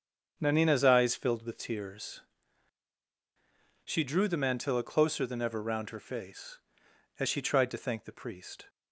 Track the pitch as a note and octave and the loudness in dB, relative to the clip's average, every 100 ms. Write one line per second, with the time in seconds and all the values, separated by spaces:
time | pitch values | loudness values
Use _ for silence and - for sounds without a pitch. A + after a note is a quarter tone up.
0 | _ _ _ _ D3+ D3+ E3 C#3 C3+ B2 | _ _ _ _ 2 4 4 6 6 6
1 | B2 - B2+ A#2 A2+ - - G#2+ G2 G2 | 4 0 -2 -2 -4 -10 -6 -6 -6 -10
2 | - - _ _ _ _ _ _ _ _ | -14 -16 _ _ _ _ _ _ _ _
3 | _ _ _ _ _ _ _ _ - - | _ _ _ _ _ _ _ _ -4 -2
4 | C3 D#3+ G#3 D#3+ C3 B2+ - B2 A#2 - | 0 0 0 0 0 0 0 -2 0 2
5 | D#3 - B2+ B2 A#2 A2 G#2+ A2 G#2+ A2 | 2 2 -4 -2 -2 -2 -4 -4 -4 -10
6 | - B2+ F#2+ - - - _ _ _ _ | -8 -8 -8 -14 -16 -18 _ _ _ _
7 | _ - C#3 C#3+ - C#3 B2+ A#2 - A2+ | _ -4 -2 -2 2 2 2 -2 -4 -6
8 | - - B2+ F#2 - - - _ _ | -8 -10 -10 -10 -14 -18 -20 _ _